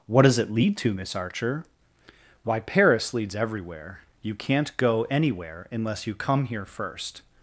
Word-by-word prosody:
"What 130 +5 +7
does 130 -3 +7
it 110 - -1
lead 200 - +3
to, 120 - 0
Miss 95 -1 -6
Archer? 115 - -4 0.8
Why 115 -1 0
Paris 115 - +4
leads 105 -4 -3
everywhere. 95 -6 -6 0.2
You 110 0 -5
can't 140 +7 0
go 115 -3 +3
anywhere 90 - -1
unless 110 -2 -4
you 110 - -4
come 135 +6 +1
here 115 -5 -6
first. - - -8
115 Hz, 160 wpm, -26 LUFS, 100-135 Hz, 0.8 s, What